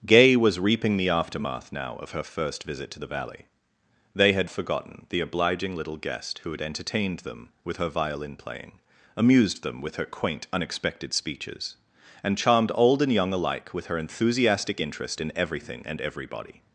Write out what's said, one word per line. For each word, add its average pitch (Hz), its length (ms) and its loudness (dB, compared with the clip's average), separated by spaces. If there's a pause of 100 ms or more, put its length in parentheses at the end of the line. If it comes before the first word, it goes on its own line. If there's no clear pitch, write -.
Gay 123 320 10
was 110 240 4
reaping 107 380 2
the 92 120 0
aftermath 73 600 -2
now, 65 260 -8
of 78 120 -12
her 78 140 -6
first 73 400 -6
visit 67 260 -8
to - 100 -16
the 73 60 -8
Valley. 67 400 -10 (720)
They 98 180 6
had 92 160 0
forgotten - 640 -6
the 90 100 0
obliging 87 560 -2
little 78 180 -6
guest - 460 -10
who 85 100 -8
had 78 100 -8
entertained 90 600 -4
them 58 300 -12 (120)
with 85 140 -6
her 85 100 -2
violin 73 480 -4
playing, - 440 -14 (360)
amused 117 480 4
them 64 180 -6
with 73 140 -6
her 80 100 -4
quaint - 460 -6
unexpected 82 600 -4
speeches, - 640 -8 (440)
and 101 160 0
charmed 117 380 4
old 127 260 6
and 139 120 2
young 95 200 2
alike 73 400 -4
with 85 140 -6
her 85 100 -4
enthusiastic 110 840 0
interest - 400 -6
in 80 160 -4
everything 76 480 -6
and 76 160 -8
everybody. 65 640 -10 (120)